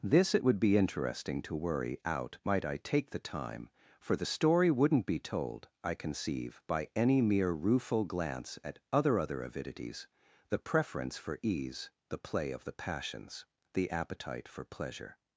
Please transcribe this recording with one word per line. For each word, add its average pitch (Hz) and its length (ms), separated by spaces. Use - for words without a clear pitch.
This 151 300
it - 100
would 123 160
be 101 180
interesting 73 640
to - 120
worry 73 500
out, 69 360
might 98 220
I 71 140
take - 320
the - 80
time; 58 500
for - 160
the 85 80
story 170 480
wouldn't 139 360
be 82 120
told, 64 500
I 87 140
conceive, 67 720
by 78 260
any 127 260
mere 98 300
rueful 107 540
glance 78 580
at 73 160
other 139 260
other 73 200
avidities, 64 680
the 104 100
preference - 580
for - 240
ease, 69 480
the - 80
play 76 340
of 64 120
the - 80
passions, - 720
the 92 160
appetite 76 580
for - 160
pleasure. - 540